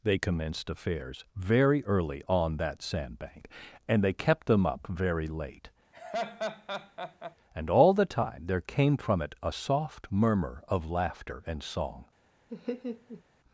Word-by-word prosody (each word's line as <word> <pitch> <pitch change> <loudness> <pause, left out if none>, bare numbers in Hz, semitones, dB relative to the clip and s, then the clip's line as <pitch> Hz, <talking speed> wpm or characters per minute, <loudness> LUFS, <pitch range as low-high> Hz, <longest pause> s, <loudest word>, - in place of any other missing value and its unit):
They 105 -3 +3
commenced 80 -4 -3
affairs 65 0 -6
very 135 +9 +4
early 85 -8 0
on 80 -4 +2
that - - -4
sandbank, - - -7 0.4
and 110 -2 +4
they 95 -1 +3
kept 160 - +1
them 105 -5 +6
up - - -3
very 85 -4 -1
late; 80 -3 -9 1.8
and 80 -1 -6
all 185 - +9
the 205 0 +4
time 115 - -4
there 90 0 0
came 140 +10 +3
from 110 - 0
it 75 - -7
a - - -2
soft 145 +3 -2
murmur 100 - +2
of 80 -4 -2
laughter 85 -2 -4
and 80 -3 -7
song. - - -6
95 Hz, 135 wpm, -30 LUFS, 80-115 Hz, 1.8 s, all